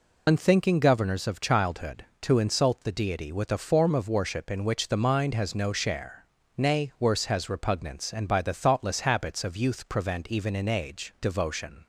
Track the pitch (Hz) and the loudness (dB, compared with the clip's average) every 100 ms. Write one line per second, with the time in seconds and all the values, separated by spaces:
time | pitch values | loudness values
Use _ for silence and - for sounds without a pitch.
0 | _ _ - 156 - 185 185 170 139 120 | _ _ 2 4 6 4 4 4 6 4
1 | 98 95 - 92 - 117 92 82 76 64 | 2 0 -4 -6 2 2 2 -2 -10 -12
2 | - _ - 127 107 - 135 120 - 95 | -20 _ 2 2 4 2 2 2 -4 -2
3 | 101 82 76 90 107 101 - 160 165 143 | -4 -4 -6 -6 -2 -4 2 4 4 2
4 | 107 110 92 95 - 98 104 113 - 104 | 0 0 0 -4 -4 -2 -2 -2 -2 0
5 | 120 135 143 117 98 104 101 101 - 73 | 2 2 0 -2 -2 -2 -2 -2 -2 -4
6 | 65 - _ _ _ - 139 151 143 _ | -8 -18 _ _ _ -2 0 0 -2 _
7 | 120 107 - 98 - 92 - 92 82 67 | 0 2 0 -4 -2 -4 -2 -2 -4 -10
8 | - - 104 98 90 87 135 131 101 - | -8 -6 0 0 0 0 2 2 0 -2
9 | 135 120 82 - 95 90 127 117 - 113 | 0 0 -2 -6 -8 -2 -2 -2 -4 -4
10 | 95 87 82 110 104 98 101 110 73 - | -2 -6 -4 -4 -2 -2 0 -2 -4 -12
11 | - _ 107 92 82 - 71 69 | -14 _ -4 -2 -2 -4 -10 -16